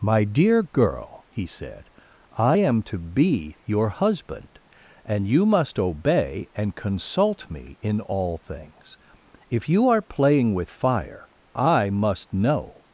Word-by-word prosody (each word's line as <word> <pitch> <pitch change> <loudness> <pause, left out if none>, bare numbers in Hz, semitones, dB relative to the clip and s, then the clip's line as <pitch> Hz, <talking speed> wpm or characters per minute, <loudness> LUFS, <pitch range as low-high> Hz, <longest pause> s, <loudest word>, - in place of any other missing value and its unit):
"My 110 +1 +3
dear 185 - +4
girl," 130 - -2
he - - -6
said, - - -13 0.4
"I 120 - +3
am 125 - +3
to 105 - -8
be 85 - 0
your 105 +1 0
husband, 195 - -3 0.4
and 105 -2 -2
you 150 - +4
must 205 -9 +2
obey 80 -4 -1
and 105 -2 -3
consult 185 - -2
me 70 -4 -13
in 105 -1 -1
all 95 -5 -4
things. - - -16 0.5
If 115 -3 -3
you 205 +11 +4
are 225 -2 +4
playing 140 - +2
with 90 -1 -4
fire, 130 -1 -3 0.2
I 100 - +3
must 100 -1 -2
know. 95 - -1
110 Hz, 140 wpm, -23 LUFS, 100-155 Hz, 0.5 s, dear